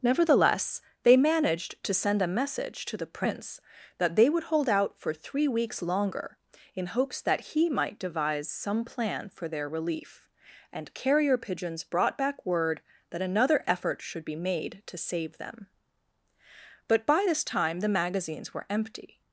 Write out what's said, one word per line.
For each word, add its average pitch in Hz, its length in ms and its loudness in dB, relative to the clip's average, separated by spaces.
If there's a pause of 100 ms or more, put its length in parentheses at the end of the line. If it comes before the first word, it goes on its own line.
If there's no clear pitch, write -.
Nevertheless 247 760 4 (220)
they 247 140 10
managed 269 680 2
to 202 100 -2
send 202 280 0
a 180 60 2
message - 580 -4
to - 120 -8
the 165 100 -6
prince - 520 -6 (380)
that 170 180 0
they 226 140 8
would 320 160 0
hold 302 240 2
out 202 300 2
for 160 140 -2
three 294 340 -2
weeks 233 340 -2
longer 185 560 -2 (380)
in 185 120 -4
hopes 262 340 -2
that 165 200 0
he 330 280 0
might 170 300 -2
devise 151 500 -2
some 220 360 -2
plan 196 440 -6
for - 180 -8
their 151 200 -4
relief, 160 600 -6 (420)
and 156 220 -10
carrier 285 440 2
pigeons 170 460 -6
brought - 340 0
back 277 280 -2
word 165 360 0 (280)
that 170 120 -6
another 214 440 2
effort 180 360 0
should - 220 -8
be 156 120 -6
made 185 500 -4
to - 120 -12
save 160 400 -6
them. - 300 -12 (1200)
But 226 180 2
by 339 200 4
this 349 180 0
time 175 360 -2
the 208 100 0
magazines 180 640 -2
were - 160 -8
empty. - 500 -6 (140)